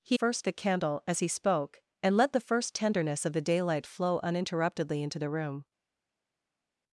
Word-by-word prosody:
He 250 Hz, -1 st, +2 dB
first 240 Hz, -1 st, +2 dB
the 190 Hz, -, 0 dB
candle 175 Hz, -6 st, -1 dB
as 175 Hz, -1 st, +1 dB
he 175 Hz, -, +1 dB
spoke, 170 Hz, -5 st, 0 dB, 0.2 s
and 190 Hz, +1 st, +4 dB
let 260 Hz, +4 st, +6 dB
the 260 Hz, -, +3 dB
first 235 Hz, +1 st, 0 dB
tenderness 175 Hz, -8 st, 0 dB
of 165 Hz, -, -1 dB
the 160 Hz, -, 0 dB
daylight 170 Hz, -2 st, +1 dB
flow 180 Hz, -2 st, -1 dB
uninterruptedly 170 Hz, -3 st, -1 dB
into 145 Hz, +3 st, -5 dB
the 150 Hz, -1 st, -3 dB
room. 145 Hz, -2 st, -4 dB
175 Hz, 170 wpm, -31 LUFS, 155-195 Hz, 0.2 s, let